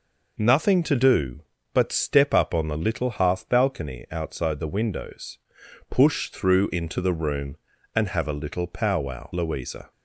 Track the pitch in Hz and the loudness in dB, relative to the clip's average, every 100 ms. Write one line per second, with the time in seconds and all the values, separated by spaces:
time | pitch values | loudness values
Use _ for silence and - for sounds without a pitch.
0 | _ _ _ - 107 143 - 185 - 131 | _ _ _ 0 2 4 4 2 2 2
1 | 131 101 65 62 _ _ _ 131 120 - | 4 4 0 -8 _ _ _ 0 0 -2
2 | - 139 143 95 80 85 78 76 92 - | 2 4 4 2 2 0 0 -2 -2 -2
3 | 123 - 92 92 - 123 135 - 76 62 | -4 2 0 0 0 2 2 -2 -8 -8
4 | - 82 78 - 80 78 78 95 113 76 | -8 -6 -6 -2 -2 -2 -4 -2 -2 -4
5 | - - - - _ _ - - _ - | -8 -12 -16 -18 _ _ -20 -20 _ 4
6 | 151 - - - 92 92 98 85 85 - | 4 4 -8 -2 2 2 2 -2 -4 -2
7 | 90 82 78 71 71 71 _ _ _ - | -2 0 -2 -2 -4 -10 _ _ _ -4
8 | 101 87 76 73 73 - 87 - 107 90 | -2 -2 -2 -4 -4 -4 -6 -2 -2 -2
9 | 69 62 - 90 82 71 60 52 - _ | -4 -8 -8 -4 -2 -4 -6 -12 -16 _